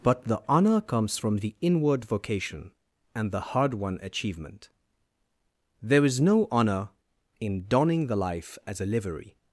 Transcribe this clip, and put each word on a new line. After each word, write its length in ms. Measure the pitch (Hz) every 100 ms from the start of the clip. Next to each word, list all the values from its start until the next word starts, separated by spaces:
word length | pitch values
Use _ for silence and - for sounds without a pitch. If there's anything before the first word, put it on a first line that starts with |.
But 220 | 123 123
the 160 | 117 113 -
honor 340 | 151 208 220
comes 360 | - 117 107
from 240 | - 110 104
the 180 | 104 -
inward 440 | 175 170 147 135
vocation 680 | 113 104 - 101 - 78 87 _ _ _ _
and 180 | 113 107
the 80 | 92
hard 340 | - 131 139
won 240 | 110 98 92
achievement: 720 | 95 - 107 82 73 - - _ _ _ _ _ _ _ _ _ _ _
there 220 | 110 143
is 160 | 143 127
no 260 | 170 214 214
honor 380 | 120 110 95 104 _ _ _ _ _
in 260 | 107 95 95
donning 400 | 127 156 165 139
the 80 |
life 440 | 101 90 87 - -
as 160 | - 101
a 60 | 98
livery." 500 | 113 98 76 101 _ _